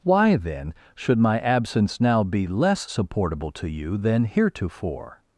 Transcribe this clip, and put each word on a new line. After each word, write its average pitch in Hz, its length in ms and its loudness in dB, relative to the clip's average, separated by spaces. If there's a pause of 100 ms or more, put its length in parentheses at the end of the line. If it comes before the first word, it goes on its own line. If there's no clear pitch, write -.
Why, 196 320 4
then, 80 380 -6 (220)
should 123 240 2
my 113 200 4
absence 120 600 0
now 117 220 4
be 95 240 -2
less 147 440 -2
supportable 80 640 -4
to - 140 -8
you 78 300 -4
than 110 280 0
heretofore? 95 960 -4 (180)